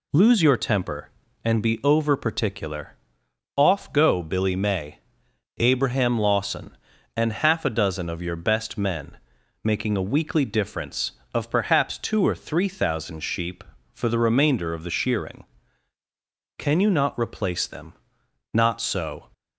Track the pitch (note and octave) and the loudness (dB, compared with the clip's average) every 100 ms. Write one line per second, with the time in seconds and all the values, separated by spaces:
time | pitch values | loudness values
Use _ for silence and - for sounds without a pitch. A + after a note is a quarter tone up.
0 | _ C#3+ A3 A#3 D#3 B2 - G#2 F2 D2 | _ 4 6 6 6 4 2 0 0 -8
1 | - _ _ _ A#2 A2+ A2 A2+ C#3+ D3+ | -10 _ _ _ 0 2 2 0 2 2
2 | D3+ C#3 A#2 - G#2+ - D#2 D2+ C#2+ - | 2 0 0 -2 -4 -4 -8 -6 -10 -18
3 | _ _ _ _ _ - D3+ F#3+ - C#3 | _ _ _ _ _ 2 2 2 0 2
4 | D3+ F#2 D#2+ F#2 F#2+ F#2 G2+ F#2 D2 - | 4 2 0 0 0 0 0 -2 -6 -16
5 | _ _ _ _ _ - A#2+ B2+ C3 C3 | _ _ _ _ _ 0 0 2 0 0
6 | B2 A#2 G#2 G2+ F#2 - - - _ _ | 0 2 2 2 -2 -10 -12 -20 _ _
7 | _ - A2+ G#2+ D3+ E3 C3+ A2 G2+ F#2 | _ -2 -2 0 0 0 -2 0 0 -2
8 | F2 E2+ F2 E2+ F2+ A2 - - G2+ E2 | -6 -4 -6 -2 -2 -2 -4 -2 -2 -2
9 | C#2+ - _ _ _ _ A2+ G#2+ G#2+ G2+ | -8 -18 _ _ _ _ -2 0 0 -2
10 | F#2+ C#3+ D#3 D#3+ B2 G#2+ G2 F2+ D2 - | 0 -2 0 -2 0 0 -2 -6 -8 -6
11 | - _ _ A#2 G#2+ A#2+ - D#3 C3+ - | -8 _ _ -4 0 -2 2 0 0 -6
12 | - G#3+ D3+ F2+ - D#3 G3 - F2+ D#2+ | -2 2 2 0 -2 -2 -2 0 -2 -2
13 | - D#2+ - - F2 F2+ - - _ - | -6 -10 -8 -6 -6 -8 -20 -20 _ -4
14 | A#2 A#2 A#2 A#2+ D3+ A#2+ E2+ E2 E2+ - | 0 2 2 4 2 2 -2 -4 -6 -4
15 | B2+ A2+ D#2 - - _ _ _ _ _ | -2 -2 -4 -12 -20 _ _ _ _ _
16 | _ _ _ _ _ - D3 D#3+ G#3 E3 | _ _ _ _ _ -6 0 2 2 2
17 | C#3 - G2 - F#2+ F2+ - D2 D#2+ - | 0 -2 -4 -2 -4 -2 -6 -10 -16 -20
18 | _ _ _ _ _ A2+ A#2 A2 - F#2+ | _ _ _ _ _ 2 2 0 -4 -4
19 | D#2+ D2 - _ _ | -4 -8 -14 _ _